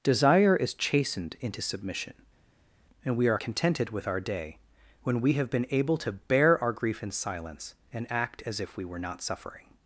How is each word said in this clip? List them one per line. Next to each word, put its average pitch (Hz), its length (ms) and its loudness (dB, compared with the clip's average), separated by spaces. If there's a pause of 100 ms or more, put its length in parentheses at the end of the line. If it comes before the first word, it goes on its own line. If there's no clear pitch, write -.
Desire 170 520 6
is - 180 -2
chastened 98 680 -2
into 113 200 -6
submission, - 540 -8 (920)
and 123 100 0
we 123 120 4
are 110 100 4
contented 120 560 0
with 107 180 -6
our 95 140 -2
day 87 380 -6 (440)
when 123 200 0
we 139 100 4
have 135 160 0
been 123 220 0
able 135 260 2
to 117 160 -4
bear 139 500 4
our 120 100 2
grief 110 300 -2
in 104 80 -6
silence 82 640 -8 (160)
and 117 220 -6
act 120 320 -4
as 104 160 -6
if 95 160 -8
we 98 80 -6
were 87 140 -8
not 87 240 -6
suffering. - 420 -8 (220)